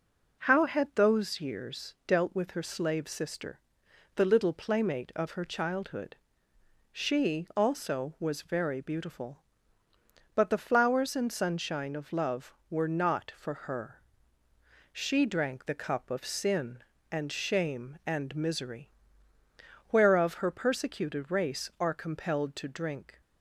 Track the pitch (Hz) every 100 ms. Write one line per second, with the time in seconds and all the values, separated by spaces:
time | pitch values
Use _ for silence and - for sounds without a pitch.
0 | _ _ _ _ - 277 311 294 285 -
1 | 208 220 202 - 143 101 120 135 - _
2 | - 180 180 190 180 175 160 - 165 160
3 | 151 - 156 - - - _ _ _ _
4 | _ - 190 220 185 160 - 220 214 131
5 | - - 160 - 175 - 165 190 196 107
6 | 95 - _ _ _ _ _ _ _ -
7 | - 294 233 156 175 - 214 285 - 135
8 | 139 - 160 147 - 175 165 131 147 160
9 | 165 - 123 139 _ _ _ _ _ _
10 | _ _ _ - 208 208 - 240 240 262
11 | 269 277 240 - 180 170 - 151 139 147
12 | 143 165 147 123 - _ _ 160 160 165
13 | 175 135 - - - 147 - 127 110 -
14 | _ _ _ _ _ _ _ _ _ -
15 | - 277 262 170 139 131 - 147 - 131
16 | - 127 - - 202 190 120 123 - _
17 | _ 160 147 - - 202 165 127 127 151
18 | - 156 139 143 160 160 127 117 143 _
19 | _ _ _ _ _ _ - - _ 220
20 | 208 185 170 - 180 - 247 262 277 -
21 | 156 147 139 190 160 127 - _ 170 156
22 | 170 156 - 147 147 - 143 139 165 139
23 | - - _ _